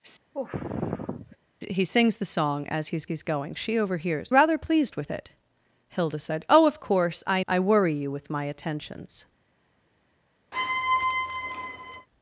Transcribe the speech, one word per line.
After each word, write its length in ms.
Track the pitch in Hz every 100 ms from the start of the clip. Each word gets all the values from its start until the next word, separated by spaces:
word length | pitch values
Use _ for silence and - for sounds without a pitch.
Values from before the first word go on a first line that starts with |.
| - - _ 285 247 - - - - - - - - - _ _ -
He 160 | 180
sings 320 | 185 240 233 -
the 80 |
song 420 | 190 - 147 143 -
as 200 | 156 151
he's 180 | 160
he's 180 | - 160
going. 320 | - 151 147
She 240 | 170 - 226
overhears 540 | 202 180 175 151 -
rather 280 | 262 311 320
pleased 380 | - 320 269 -
with 160 | 147
it. 200 | - - _ _ _ _ _ _
Hilda 300 | - 165 151
said: 260 | - 160 -
"Oh! 160 | 311
of 140 | 311 -
course 440 | - 190 170 - -
I 160 | 190 185
I 120 | 180
worry 360 | 185 214 180
you 160 | 147 139
with 200 | 139 -
my 140 | 147
attentions." 800 | 143 147 170 151 - - - - - _ _ _ _ _ _ _ _ _ _ _ _ 1017 1017 1017 1047 1047 1047 1017 1017 1017 988 1017 1017 1017 1017 1017 1017 _